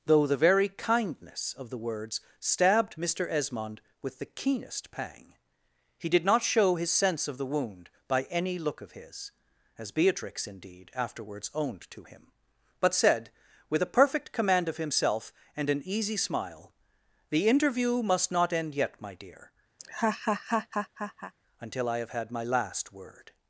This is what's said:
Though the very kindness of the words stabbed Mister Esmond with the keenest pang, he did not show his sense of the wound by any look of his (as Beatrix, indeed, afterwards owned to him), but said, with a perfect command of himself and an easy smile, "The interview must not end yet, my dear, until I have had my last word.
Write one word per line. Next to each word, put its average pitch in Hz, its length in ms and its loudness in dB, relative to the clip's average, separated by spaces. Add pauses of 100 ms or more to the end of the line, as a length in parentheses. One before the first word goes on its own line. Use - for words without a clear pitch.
Though 151 220 6
the 135 100 2
very 190 320 6
kindness 208 880 -2
of 123 120 -10
the 123 80 -6
words 110 440 -4 (180)
stabbed 196 580 2
Mister 165 320 -2
Esmond 117 540 -4 (200)
with 131 160 -6
the 139 80 -6
keenest - 680 -4
pang, 82 440 -10 (640)
he 165 100 -6
did 165 160 4
not 214 180 4
show 190 340 4
his 165 140 -4
sense 185 380 0
of 131 80 -6
the 135 100 -4
wound 117 440 -4 (180)
by 131 160 2
any 180 340 -2
look 151 220 -4
of 101 120 -12
his - 400 -14 (460)
(as 110 140 -10
Beatrix, 165 560 0
indeed, 92 460 -16
afterwards 107 600 -6
owned 139 360 -4
to 98 160 -16
him), - 280 -20 (480)
but 180 140 2
said, 120 380 2 (400)
with 156 100 2
a 175 120 -2
perfect 277 400 4
command 185 360 2
of 165 80 -6
himself 139 560 -2 (220)
and 147 120 -2
an 143 140 0
easy 208 340 -4
smile, 92 600 -6 (560)
"The 180 180 4
interview 247 540 2
must 185 280 2
not 175 220 2
end 160 220 -2
yet, 135 260 0
my 101 140 -10
dear, - 360 -18 (2000)
until 120 300 -4
I 117 80 -2
have 117 140 -6
had 113 200 -6
my 117 140 -4
last 117 480 -2
word. - 380 -16 (180)